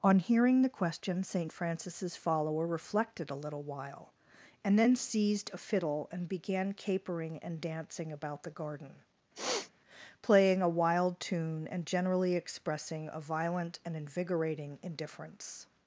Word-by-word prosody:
On 195 -1 +9
hearing 240 +7 +6
the 260 0 +2
question 185 0 -1
Saint 175 -4 -3
Francis's 175 +1 -4
follower 155 -1 +1
reflected 170 +2 -2
a 140 0 -6
little 150 -1 -6
while 140 -1 -10 0.5
and 200 0 +6
then 235 +3 +8
seized 210 -4 +1
a 180 - -8
fiddle 155 -8 -1
and 175 0 -5
began 190 +2 -2
capering 180 -6 -3
and 165 -2 -7
dancing 160 0 -6
about 150 -1 -7
the 170 - -9
garden, 150 -2 -9 1.3
playing 195 -3 +7
a 175 - +4
wild 175 +1 +3
tune 160 -3 -3
and 175 -4 -5
generally 185 0 +2
expressing 155 -2 -4
a 155 - -8
violent 170 +2 -2
and 165 - -5
invigorating 155 -2 -3
indifference. 160 -4 -10
170 Hz, 135 wpm, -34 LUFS, 155-190 Hz, 1.3 s, On